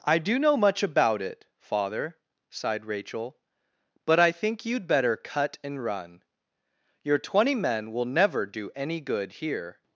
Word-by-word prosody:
"I 160 - +5
do 210 +10 +1
know 295 0 +5
much 200 -3 +4
about 115 - +3
it, 95 - -8
father," 105 - -3 0.3
sighed 110 0 -4
Rachel, 110 +3 -6 0.7
"but 160 +1 +5
I 170 0 +8
think 215 +6 -3
you'd 235 -5 -3
better 125 -5 +4
cut 145 +5 -3
and 140 -2 -7
run. 90 -5 -6 0.8
Your 145 0 +3
twenty 220 +8 +3
men 110 - -1
will 120 +2 -1
never 165 - +3
do 100 0 -9
any 150 +5 -4
good 100 -9 -4
here. 145 - -6
145 Hz, 155 wpm, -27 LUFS, -, 0.8 s, I